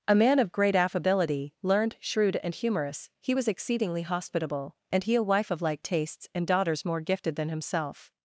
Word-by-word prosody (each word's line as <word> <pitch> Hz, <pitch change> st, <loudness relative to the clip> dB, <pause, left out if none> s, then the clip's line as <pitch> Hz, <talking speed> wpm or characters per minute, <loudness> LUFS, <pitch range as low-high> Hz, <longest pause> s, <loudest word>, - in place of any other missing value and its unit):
A 205 Hz, -, +7 dB
man 250 Hz, +7 st, +6 dB
of 225 Hz, -9 st, +2 dB
great 200 Hz, 0 st, +3 dB
affability, 180 Hz, -6 st, +2 dB
learned, 210 Hz, +4 st, +2 dB
shrewd 210 Hz, -3 st, +1 dB
and 170 Hz, -1 st, -4 dB
humorous, 150 Hz, -11 st, -3 dB
he 255 Hz, -, -1 dB
was 255 Hz, -3 st, +1 dB
exceedingly 200 Hz, -4 st, -1 dB
hospitable, 165 Hz, -5 st, -4 dB, 0.2 s
and 185 Hz, 0 st, +3 dB
he 230 Hz, +4 st, +1 dB
a 235 Hz, -, +4 dB
wife 200 Hz, 0 st, +2 dB
of 175 Hz, -, -2 dB
like 155 Hz, -3 st, -2 dB
tastes 160 Hz, -3 st, -3 dB
and 175 Hz, -1 st, -2 dB
daughters 180 Hz, -4 st, +1 dB
more 165 Hz, -2 st, -1 dB
gifted 165 Hz, -2 st, -2 dB
than 155 Hz, 0 st, -3 dB
himself. 155 Hz, -1 st, -5 dB
180 Hz, 190 wpm, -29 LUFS, 160-205 Hz, 0.2 s, A